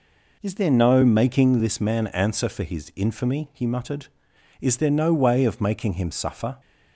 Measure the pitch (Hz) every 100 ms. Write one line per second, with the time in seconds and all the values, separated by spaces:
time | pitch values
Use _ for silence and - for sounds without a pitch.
0 | _ _ _ _ 202 190 185 123 120 131
1 | 127 107 127 135 131 123 110 - 104 113
2 | 110 90 104 - 113 - 82 82 73 -
3 | 107 - 123 139 151 _ 120 123 - 147
4 | - _ _ _ _ _ 135 - 151 147
5 | 160 160 127 123 127 - 101 110 110 87
6 | 87 - - - 117 135 _ _ _